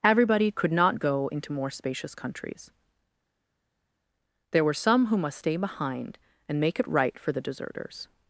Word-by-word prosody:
Everybody 215 -1 +6
could 175 -5 -1
not 175 +2 +4
go 140 -2 0
into 150 +1 -7
more 135 -1 -3
spacious 130 -1 -7
countries! - - -10 1.8
There 160 -1 +5
were 150 0 +2
some 230 - +4
who 220 -1 +2
must 150 -6 -3
stay 160 -1 -2
behind 155 -9 -5 0.3
and 150 0 -2
make 160 +3 +1
it 255 - 0
right - - +1
for - - -3
the - - -4
deserters. - - -9
165 Hz, 160 wpm, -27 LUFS, 145-215 Hz, 1.8 s, Everybody